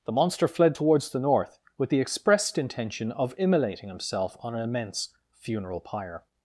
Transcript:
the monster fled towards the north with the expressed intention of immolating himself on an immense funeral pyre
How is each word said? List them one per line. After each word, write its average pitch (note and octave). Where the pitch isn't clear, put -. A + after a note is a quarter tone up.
the A2+
monster D#3+
fled E3
towards D3+
the C3+
north B2+
with C3
the C3+
expressed -
intention A#2
of C3+
immolating D3
himself F#2+
on A#2
an A#2
immense A#2
funeral F#2
pyre F#2